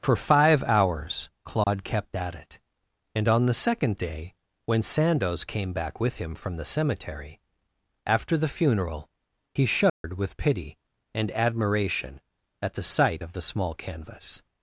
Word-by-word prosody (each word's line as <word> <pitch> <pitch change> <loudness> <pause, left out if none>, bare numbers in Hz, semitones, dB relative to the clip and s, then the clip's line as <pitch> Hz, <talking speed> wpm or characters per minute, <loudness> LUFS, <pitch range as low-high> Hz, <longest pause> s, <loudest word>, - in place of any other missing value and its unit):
For 130 - +3
five 150 +2 +5
hours 90 -7 +1 0.2
Claude 100 -2 -1
kept 105 -2 -4
at 90 -1 -5
it, - - -17 0.6
and 110 +1 0
on 115 +2 +4
the 120 -1 +4
second 230 - +1
day, 85 -1 -7 0.3
when 115 -1 +1
Sandoz 150 - +4
came 95 -4 -5
back 80 -1 -6
with 120 +2 -2
him 80 -1 -7
from 90 -2 -7
the 80 - -7
cemetery, 80 - -3 0.7
after 110 +10 +1
the 155 -2 -2
funeral, 95 - -1 0.4
he 135 -2 +2
shuddered 90 -4 +1
with 95 -6 -5
pity - - -2 0.4
and 110 -2 -3
admiration 105 - -1 0.4
at - - -4
the - - -6
sight 85 +2 +4
of 85 0 -11
the 90 - -4
small 90 -1 +1
canvas. 80 -1 -10
100 Hz, 150 wpm, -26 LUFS, 85-115 Hz, 0.7 s, five